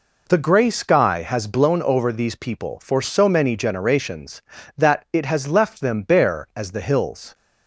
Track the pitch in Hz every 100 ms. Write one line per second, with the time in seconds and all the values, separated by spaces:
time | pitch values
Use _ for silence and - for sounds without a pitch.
0 | _ _ _ 175 151 196 240 - - 156
1 | 113 85 85 127 104 117 147 175 139 127
2 | 120 110 117 - - 107 82 58 - 135
3 | - - 202 170 135 110 117 95 104 143
4 | - 82 69 - _ - - - 151 147
5 | _ 165 139 156 135 175 220 - 131 110
6 | 101 180 113 80 - - 98 98 110 139
7 | 82 - - _ _ _